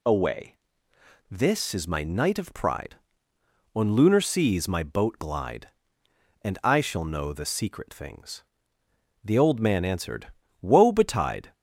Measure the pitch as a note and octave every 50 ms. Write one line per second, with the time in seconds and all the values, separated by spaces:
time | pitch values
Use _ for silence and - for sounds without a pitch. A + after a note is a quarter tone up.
0 | _ A#2+ A2 G2 F2+ D2 A#1+ - - - _ _ _ _ _ _ _ _ _ _
1 | _ - - _ _ _ G#2 F#2 B2+ F3+ A3 - - - - F#2+ D#2+ F2 E2 D#2
2 | D2+ D#2+ F2 G#2 C#3 F#3 G#3 - F3+ - - - - F2 B1 - - - - _
3 | _ _ _ _ _ _ _ _ _ _ _ _ _ _ _ A2 A2 G#2 G#2+ A#2
4 | D3 F#3 G3+ G3+ F#3+ - - F#3 E3 A#2+ F#2+ F2 D#2+ - F#2 E2+ D#2 C#2+ _ G2+
5 | G#2 A2+ - _ - D#2 D2 D2 C2+ A#1+ A#1 A1+ - - _ _ _ _ _ _
6 | _ _ _ _ _ _ _ _ - G#2 F#2 - - A#2+ C#3 D3+ C#3 - - F2
7 | E2 D#2 D#2 D2 D2 D2 C#2+ D2 D2 - - - - G2 - - - _ - -
8 | D2 C#2+ - - - - - - _ _ _ _ _ _ _ _ _ _ _ _
9 | _ _ _ _ - G2+ G#2+ B2 D3 D#3+ D3 A2 A2 A2 G2+ F2+ F2 F#2 F#2 F2
10 | - - A#1 A1+ - - - _ _ _ _ _ - F2+ A#2+ F3 G#3+ A#3+ G#3 A3
11 | A3 - - G#2 D2+ B1+ G#1+ G1+ - - _ _